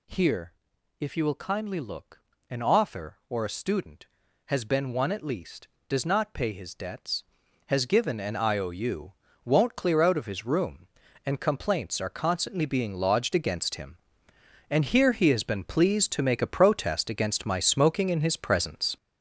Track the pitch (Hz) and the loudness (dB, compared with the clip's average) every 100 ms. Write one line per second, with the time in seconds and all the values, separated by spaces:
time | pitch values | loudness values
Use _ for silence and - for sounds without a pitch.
0 | _ - 170 101 85 _ _ _ _ _ | _ 0 2 0 -6 _ _ _ _ _
1 | 143 160 151 139 - 208 214 185 113 82 | -6 -2 -2 -2 -4 -4 -4 -6 -6 -10
2 | _ - _ _ _ 120 120 185 208 92 | _ -20 _ _ _ -4 2 4 2 -6
3 | 78 - _ 120 107 - - 202 - 76 | -12 -16 _ -4 -4 -4 -2 -2 -2 -18
4 | - _ _ _ - 135 107 135 139 123 | -20 _ _ _ -4 -4 0 -2 0 -2
5 | 143 202 151 107 82 - - _ _ 135 | -2 -2 -4 -8 -8 -20 -20 _ _ -2
6 | 160 202 208 - 117 92 90 - 90 107 | 0 0 -2 -4 -4 -4 -12 -10 -10 -10
7 | - - _ _ _ _ _ 135 123 208 | -8 -8 _ _ _ _ _ -2 4 2
8 | 214 113 101 107 110 104 90 87 117 85 | 2 -4 -4 0 0 0 -2 -4 -4 -4
9 | 78 _ _ _ - 143 240 - 180 156 | -8 _ _ _ 2 4 4 0 0 4
10 | 170 170 110 98 113 165 131 69 - _ | 4 2 -4 -8 -2 -2 -2 -8 -20 _
11 | _ - - 139 - 143 - 180 95 - | _ -10 -6 -2 -2 -2 0 -2 -2 -6
12 | 95 - 160 175 - 196 151 135 110 95 | -6 -2 -2 0 -2 -2 0 0 -2 0
13 | 92 110 123 175 131 87 - - 69 - | 2 2 2 0 0 -2 -4 -6 -10 -14
14 | _ _ _ _ _ - _ 147 143 247 | _ _ _ _ _ -20 _ 0 4 4
15 | 269 233 165 117 - 104 - 160 185 208 | 4 6 4 4 0 -4 -2 2 4 4
16 | - - 131 120 110 - 190 214 - 78 | 0 0 0 0 -2 4 4 4 -2 -4
17 | - 107 107 - 107 92 - - 156 - | -4 -2 -2 -2 -2 0 0 4 2 2
18 | 190 170 160 - - 92 - - - - | -2 0 0 -2 0 0 0 -4 -6 -6
19 | _ _ | _ _